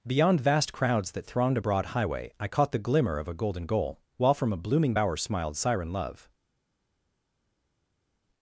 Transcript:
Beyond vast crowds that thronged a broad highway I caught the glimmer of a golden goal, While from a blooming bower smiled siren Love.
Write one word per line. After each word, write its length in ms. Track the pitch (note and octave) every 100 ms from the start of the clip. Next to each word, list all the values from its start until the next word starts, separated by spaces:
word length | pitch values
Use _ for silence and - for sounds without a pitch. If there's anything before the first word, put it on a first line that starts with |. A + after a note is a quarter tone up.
| A#2+
Beyond 340 | C3 E3+ F3
vast 320 | B2+ D3+ -
crowds 380 | - B2 A#2 F#2+
that 160 | G2 -
thronged 320 | B2 B2 B2
a 80 |
broad 220 | G#2 G2 F#2+
highway 460 | A#2+ G2 C2 A#1+ _
I 80 | G#2
caught 240 | - C#3+
the 80 | A#2
glimmer 400 | G#2+ D3+ A2+ D2
of 80 | D#2
a 80 |
golden 320 | E2 G#2+ F2 E2
goal, 340 | G#2+ C#2+ - _ -
While 160 | B2+
from 200 | C#3+ B2
a 40 | F#2
blooming 380 | F#2 D3 D3
bower 260 | G#2+ G#2 D#2
smiled 400 | - G2+ D#2 D2+
siren 360 | B2+ A2 E2
Love. 360 | F#2+ C2 - - _ _ _ _ _ _ _ _ _ _ _ _ _ _ _ _ _ _ _ _ _